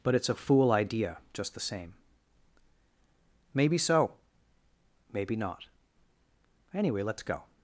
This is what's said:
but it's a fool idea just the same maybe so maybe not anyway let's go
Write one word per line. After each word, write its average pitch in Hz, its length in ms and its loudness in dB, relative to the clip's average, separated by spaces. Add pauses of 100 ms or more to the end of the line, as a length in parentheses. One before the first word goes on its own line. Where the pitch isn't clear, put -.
but 127 120 2
it's 120 140 0
a 120 60 0
fool 135 360 4
idea 104 480 0 (140)
just - 200 -8
the - 60 -16
same 87 360 -10 (1600)
maybe 151 240 2
so 160 400 2 (960)
maybe 104 240 -4
not 101 320 -8 (1040)
anyway 156 280 0
let's 107 200 -6
go - 280 -8 (140)